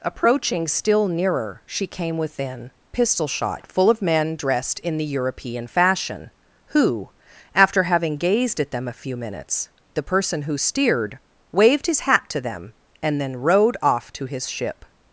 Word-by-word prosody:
Approaching 205 -10 +1
still 210 +6 +3
nearer, 170 - -2
she 195 - -3
came 170 -3 -5
within 135 -6 -6 0.2
pistol 230 -10 +2
shot, - - -4
full 185 +3 +4
of 230 -1 +3
men 160 -3 +1
dressed 135 -4 -1
in 165 -2 -4
the 155 - -2
European 130 -4 -5
fashion, 180 +6 +1 0.4
who 300 - +1 0.4
after 195 -1 +6
having 170 -4 +1
gazed 210 +7 +1
at 145 -1 -2
them 125 0 -5
a 120 - -6
few 130 +1 -8
minutes, 115 -5 -4 0.2
the - - -3
person 185 -5 0
who 145 0 -3
steered, 135 - +1 0.3
waved 230 - +5
his 330 -4 +2
hat 265 -1 +3
to 150 - -3
them 110 -4 -8 0.3
and 150 -2 0
then 130 -2 -5
rowed 195 - +4
off 120 - +2
to 135 - -7
his 130 -1 -5
ship. - - -5
160 Hz, 165 wpm, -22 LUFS, 130-190 Hz, 0.4 s, after